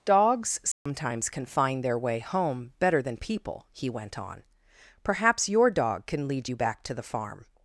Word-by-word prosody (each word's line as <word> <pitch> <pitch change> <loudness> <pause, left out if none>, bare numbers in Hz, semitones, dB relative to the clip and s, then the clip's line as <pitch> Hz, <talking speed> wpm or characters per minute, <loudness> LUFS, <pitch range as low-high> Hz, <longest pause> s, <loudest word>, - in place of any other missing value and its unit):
"Dogs 220 +4 +5
sometimes 120 -5 -2
can 135 - -7
find 130 0 +1
their 120 -2 +1
way 120 -1 -1
home 130 -4 -2
better 180 -6 +4
than 125 -4 -6
people," 215 - -7
he 135 - -5
went 110 -4 -9
on; - - -11 0.6
"perhaps 215 +2 +4
your 235 +4 +6
dog 110 - -1
can 145 -3 -3
lead 130 -2 -3
you 125 - -4
back - - -2
to - - -6
the - - -10
farm." - - -7
135 Hz, 180 wpm, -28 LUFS, 120-195 Hz, 0.6 s, your